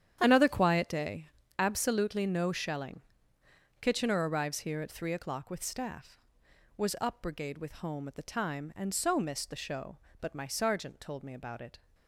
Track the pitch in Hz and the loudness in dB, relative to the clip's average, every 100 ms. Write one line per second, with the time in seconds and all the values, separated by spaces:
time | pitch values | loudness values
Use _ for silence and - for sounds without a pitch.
0 | _ _ 247 262 285 - 180 170 - 156 | _ _ 8 10 8 6 6 6 2 -2
1 | 151 127 156 - _ - 190 208 - 220 | -2 -4 -10 -20 _ 0 0 2 2 2
2 | 208 208 196 175 175 175 - 147 135 - | 2 0 0 2 0 0 -4 -4 -6 -12
3 | _ _ _ _ _ - _ _ - 240 | _ _ _ _ _ -20 _ _ -2 0
4 | 240 196 160 156 147 147 160 151 156 - | 2 2 2 0 0 -4 -4 -4 -6 -6
5 | 165 175 - 135 - 180 - - 247 78 | -4 -4 -4 -6 -6 -8 -6 -6 -6 -8
6 | - - _ _ _ - _ - 208 - | -16 -20 _ _ _ -20 _ -2 -2 0
7 | 240 - 175 151 147 147 156 - 170 147 | -4 -2 -8 -6 -6 -6 -10 -6 -4 -4
8 | 139 - - 233 190 143 151 - 196 190 | -6 -10 -6 -2 -2 -4 -8 -4 -2 0
9 | 339 359 160 139 - - - 139 - - | 2 2 0 -4 -6 -8 -6 -6 -8 -14
10 | - - 160 147 139 - 226 202 139 - | -20 -8 -8 -6 -6 0 0 0 -4 -12
11 | - 143 139 127 127 117 120 - _ _ | -10 -8 -8 -10 -10 -10 -12 -16 _ _